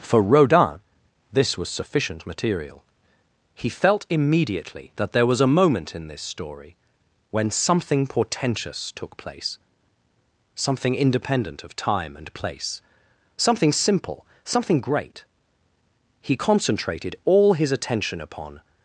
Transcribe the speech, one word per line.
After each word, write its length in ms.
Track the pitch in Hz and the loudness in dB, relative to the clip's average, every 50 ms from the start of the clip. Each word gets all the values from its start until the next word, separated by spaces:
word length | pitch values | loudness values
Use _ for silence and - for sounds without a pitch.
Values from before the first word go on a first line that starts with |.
For 200 | - - - 113 | 0 4 4 4
Rodin 580 | 101 98 131 151 143 113 156 175 143 85 73 90 _ _ _ _ _ _ _ _ _ _ | 6 6 8 6 8 8 8 6 6 4 -2 -12 _ _ _ _ _ _ _ _ _ _
this 280 | - 135 131 - - 92 | 0 0 0 0 -2 -6
was 100 | 87 - | -6 -8
sufficient 560 | - - 90 - - 151 - - 82 80 - | -8 -10 -10 -4 -4 -4 -4 -4 -8 -10 -12
material. 600 | 85 82 - - 113 101 85 76 67 67 69 _ _ _ _ _ _ _ _ _ _ _ _ _ _ | -12 -8 -4 -2 -2 -2 -2 -6 -10 -16 -20 _ _ _ _ _ _ _ _ _ _ _ _ _ _
He 160 | _ - - 120 | _ -6 -6 -6
felt 380 | - - - 185 208 202 - _ | -2 2 2 2 2 2 -2 _
immediately 840 | 170 156 143 143 156 170 160 120 98 82 76 - - 73 65 - _ | 0 0 2 4 4 2 2 0 -2 -6 -6 -10 -16 -16 -18 -14 _
that 160 | - 107 - | -6 -6 0
there 140 | - 120 120 | 2 4 4
was 140 | 120 127 117 | 4 4 4
a 60 | 135 | 4
moment 480 | 127 143 175 190 170 123 92 78 - - | 4 6 6 4 4 2 0 -4 -8 -10
in 120 | 85 80 | -10 -10
this 160 | 78 76 - | -12 -12 -12
story 540 | - - - - 87 76 73 71 71 76 _ _ _ _ _ _ _ _ _ _ _ _ | -12 -12 -10 -10 -10 -10 -10 -14 -16 -20 _ _ _ _ _ _ _ _ _ _ _ _
when 220 | - 107 107 110 | -2 -2 0 0
something 560 | - - - - 175 180 - - 151 139 139 | -2 -2 0 2 2 2 2 0 0 0 0
portentous 840 | 131 - 120 107 _ - - - 123 110 - - 80 65 - - - - | 0 0 0 0 _ -2 -4 -2 -2 -2 -4 -6 -10 -10 -10 -12 -12 -12
took 220 | - - - - - | -12 -14 -14 -14 -14
place, 400 | - - 71 71 - - - _ _ _ _ _ _ _ _ _ _ _ _ _ _ _ _ _ _ _ _ | -14 -14 -14 -10 -10 -10 -10 _ _ _ _ _ _ _ _ _ _ _ _ _ _ _ _ _ _ _ _
something 400 | - - - 135 123 - 127 123 | -6 -2 -2 -2 0 -2 -2 0
independent 680 | - 143 135 120 120 - - 139 131 107 82 73 - | 2 2 2 2 0 0 0 -2 -2 -2 -4 -8 -14
of 140 | - 82 - | -18 -14 -12
time 400 | - - 117 104 95 85 73 71 | -6 -2 -2 -2 -2 -2 -8 -12
and 160 | 73 78 - | -14 -16 -16
place, 480 | _ - - 90 71 67 - - - - _ _ _ _ _ _ _ _ _ _ _ | _ -8 -8 -8 -8 -8 -10 -10 -10 -12 _ _ _ _ _ _ _ _ _ _ _
something 360 | - - 240 240 - 175 151 | -2 0 0 2 4 2 2
simple, 520 | 143 - - - 208 175 - - 73 - _ _ _ _ | 2 2 2 2 2 0 -2 -6 -12 -12 _ _ _ _
something 380 | _ - - 240 226 - 185 139 | _ -2 -2 -2 2 2 0 0
great. 440 | 107 117 147 131 80 64 _ - - _ _ _ _ _ _ _ _ _ _ _ _ _ _ _ _ _ _ _ | 2 -2 -4 -4 -4 -8 _ -20 -20 _ _ _ _ _ _ _ _ _ _ _ _ _ _ _ _ _ _ _
He 140 | _ - 139 | _ -2 -2
concentrated 840 | - - - 208 208 - - 113 95 - - 85 80 - 92 - _ _ | 0 2 2 2 2 2 0 -2 0 -2 -6 -6 -6 -8 -8 -10 _ _
all 280 | - 185 202 202 202 196 | 4 4 6 6 4 4
his 180 | 143 156 135 | 2 0 0
attention 480 | 135 131 - - 120 107 - - 95 85 | 0 -4 -2 -2 -2 -2 -2 -4 -8 -8
upon 400 | 78 - - - 76 76 73 73 _ _ _ _ | -10 -12 -12 -14 -14 -14 -16 -18 _ _ _ _